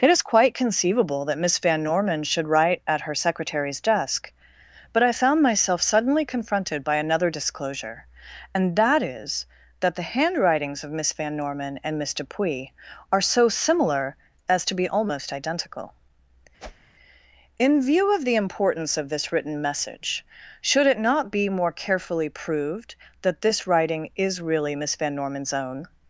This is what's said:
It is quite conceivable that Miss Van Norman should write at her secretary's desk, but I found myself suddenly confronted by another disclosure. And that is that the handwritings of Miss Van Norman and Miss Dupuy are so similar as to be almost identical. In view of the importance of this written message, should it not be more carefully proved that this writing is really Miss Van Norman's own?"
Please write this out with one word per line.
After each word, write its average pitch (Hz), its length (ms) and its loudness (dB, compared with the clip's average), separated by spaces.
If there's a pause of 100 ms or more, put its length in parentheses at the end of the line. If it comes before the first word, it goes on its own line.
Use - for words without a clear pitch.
It 269 80 6
is 339 140 4
quite 240 320 4
conceivable 190 680 0
that 147 120 -2
Miss 175 220 0
Van 160 240 2
Norman 160 400 0
should 156 240 -2
write 160 420 2
at 156 140 0
her 156 120 -6
secretary's 147 680 -4
desk, 202 500 -2 (640)
but 226 100 4
I 240 80 4
found 269 300 2
myself 208 400 2
suddenly 254 420 2
confronted 196 600 -4
by 151 100 0
another 160 340 2
disclosure. 135 760 -8 (480)
And 185 240 2
that 233 260 4
is 127 420 -6 (360)
that 180 140 2
the 175 120 -6
handwritings 175 760 0
of 147 60 -8
Miss 156 200 -2
Van 151 240 -4
Norman 143 480 -6
and 156 160 -2
Miss 147 140 -4
Dupuy 143 580 -4 (400)
are 196 80 2
so 233 300 4
similar 160 680 0 (320)
as 180 160 2
to - 100 -2
be 185 140 0
almost 185 460 -2
identical. 143 600 -8 (1700)
In 277 260 4
view 381 300 4
of 311 100 -2
the 240 120 2
importance 185 600 0
of 143 140 -4
this 151 200 -4
written 147 300 -2
message, - 640 -6 (380)
should 269 240 2
it 247 120 2
not 233 320 0
be 202 200 0
more 175 220 0
carefully 170 580 -2
proved 156 640 -4 (260)
that 180 220 0
this 214 240 0
writing 160 500 2
is 190 240 -2
really 156 340 0
Miss 147 200 -4
Van 147 200 -2
Norman's 139 380 -6
own?" 135 340 -6 (220)